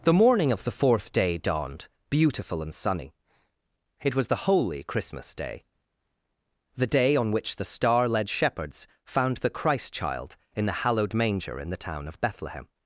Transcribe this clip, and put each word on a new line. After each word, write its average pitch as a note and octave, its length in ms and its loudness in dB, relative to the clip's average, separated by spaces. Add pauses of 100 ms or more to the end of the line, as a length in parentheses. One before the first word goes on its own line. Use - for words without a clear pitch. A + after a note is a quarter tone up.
The E3 100 4
morning G3+ 380 6
of G#2+ 120 -2
the A#2+ 80 -2
fourth A#2 400 2
day F2+ 260 2
dawned, D#2 500 -4 (220)
beautiful C#3 540 0
and D#2 100 -6
sunny. F2 400 -4 (880)
It C3 140 0
was C3 140 0
the - 180 0
holy A2 340 2
Christmas - 540 -6
Day; B1 280 -8 (1120)
the B2 120 0
day C3+ 280 4
on A#2 160 2
which - 260 -2
the G2+ 60 -6
star A#2+ 460 2
led A2 180 0
shepherds - 600 -4 (180)
found C3 320 0
the - 140 0
Christ - 420 -2
child - 440 -6 (180)
in G#2+ 100 0
the G2 160 -2
hallowed A2 320 0
manger G2+ 460 0
in D2 100 -8
the F2+ 80 -4
town D2+ 300 -6
of D#2+ 120 -12
Bethlehem. D2+ 480 -6 (180)